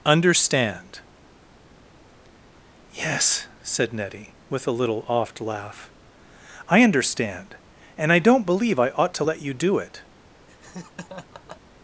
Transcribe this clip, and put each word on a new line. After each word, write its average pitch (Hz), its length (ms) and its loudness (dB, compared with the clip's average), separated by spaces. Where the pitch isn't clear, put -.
Understand?" 147 960 2
"Yes," - 540 -2
said - 320 -2
Nettie, 104 420 -10
with 135 180 -4
a 123 100 -2
little 113 300 -2
oft 120 320 -2
laugh," 104 520 -10
I 196 120 6
understand, 117 760 0
and 156 140 0
I 175 60 6
don't 220 280 4
believe 185 340 0
I 123 120 4
ought 175 240 0
to - 80 -4
let 160 200 -2
you 139 120 -6
do 165 240 0
it. - 260 -8